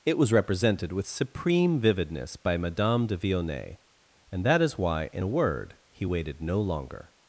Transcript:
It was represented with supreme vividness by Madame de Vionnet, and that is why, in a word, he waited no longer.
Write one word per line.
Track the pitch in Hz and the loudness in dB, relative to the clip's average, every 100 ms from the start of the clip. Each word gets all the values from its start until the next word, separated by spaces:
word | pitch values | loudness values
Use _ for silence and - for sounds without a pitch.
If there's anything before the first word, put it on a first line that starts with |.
It | - 160 | 0 2
was | 123 | 6
represented | 110 95 95 113 98 82 | 4 4 2 2 2 -2
with | 92 | -4
supreme | - - - - 175 175 175 156 | -6 -4 -6 -4 0 4 4 4
vividness | 110 95 78 78 64 | 4 4 -2 -4 -8
by | - 92 87 | -4 -2 0
Madame | 87 85 107 120 | -2 0 0 2
de | 117 | 0
Vionnet, | 92 98 92 82 69 50 - _ _ _ _ _ | -2 0 0 -2 -6 -10 -16 _ _ _ _ _
and | 92 | -2
that | 104 165 | 2 2
is | 160 | 2
why, | - 90 80 78 | 0 -2 0 -4
in | 92 | -4
a | 95 | -2
word, | 147 131 65 50 - _ | 0 0 -2 -8 -18 _
he | - | -8
waited | 95 87 76 71 | -2 -2 -4 -6
no | 80 95 | -2 -2
longer. | 101 80 64 62 - _ | 0 -4 -6 -14 -18 _